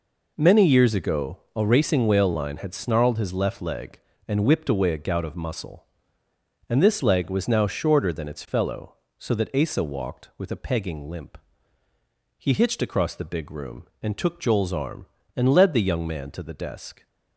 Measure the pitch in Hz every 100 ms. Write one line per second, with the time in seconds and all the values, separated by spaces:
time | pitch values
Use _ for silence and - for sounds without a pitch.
0 | _ _ _ - 160 214 180 127 123 107
1 | 90 78 69 87 _ 110 107 127 151 143
2 | 110 101 98 80 71 73 92 - - 113
3 | 123 110 98 92 98 - 85 64 60 -
4 | _ _ - 104 107 160 - 101 92 78
5 | 73 85 82 80 82 78 - - _ _
6 | _ _ _ _ _ _ _ 120 196 -
7 | 123 92 90 95 107 110 104 - 156 151
8 | 95 80 76 73 - 120 85 57 - _
9 | _ _ - 107 110 135 160 - 78 69
10 | 64 - - - 90 - - 123 98 78
11 | 73 85 73 - _ _ _ _ _ _
12 | _ _ _ _ - 131 233 - - -
13 | 85 - 82 85 71 76 67 58 - _
14 | 110 104 170 - 123 107 92 85 65 50
15 | - _ _ - 127 151 190 139 92 82
16 | 82 78 69 - 80 76 78 57 - -
17 | _ _ _